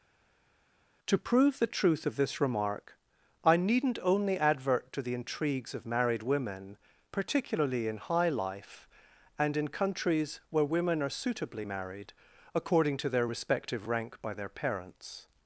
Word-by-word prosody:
To - - +5
prove 265 +3 +4
the 230 - +3
truth 165 -7 +2
of - - -1
this 140 -1 0
remark, 105 -7 -1 0.5
I 160 +1 +8
needn't 240 +8 +2
only 190 +1 +2
advert 135 -5 +2
to 140 - -4
the 125 -1 -4
intrigues 130 +1 -3
of - - -8
married 120 -1 +1
women, 105 -7 -3 0.3
particularly 150 - 0
in 110 0 -4
high 170 - +1
life, 100 -7 -6 0.5
and 150 0 +1
in 150 0 0
countries 170 -5 -1
where 155 -2 +3
women 165 +1 +1
are 140 - -1
suitably 145 - -4
married, 95 -1 -8 0.4
according 155 -5 +3
to 140 - -1
their 125 -2 +2
respective 115 -1 -2
rank 115 0 -3
by 110 - -5
their 100 -1 -7
parents. 95 - -6
140 Hz, 145 wpm, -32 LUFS, 115-170 Hz, 0.5 s, I